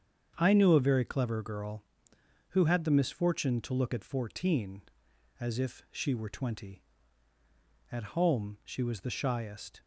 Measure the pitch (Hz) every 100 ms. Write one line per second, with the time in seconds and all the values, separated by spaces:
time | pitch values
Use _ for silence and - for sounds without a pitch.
0 | _ _ _ - 175 208 196 156 131 131
1 | 120 135 120 113 107 104 104 107 _ _
2 | _ _ _ _ _ 190 156 175 156 143
3 | 131 - 175 165 135 120 - 127 127 117
4 | - 135 117 - 185 151 98 98 - _
5 | _ _ _ _ 120 113 131 - _ -
6 | - 120 110 - 123 113 98 101 _ _
7 | _ _ _ _ _ _ _ _ _ 120
8 | 107 165 180 123 104 101 - - 120 113
9 | 123 - 139 120 110 104 - -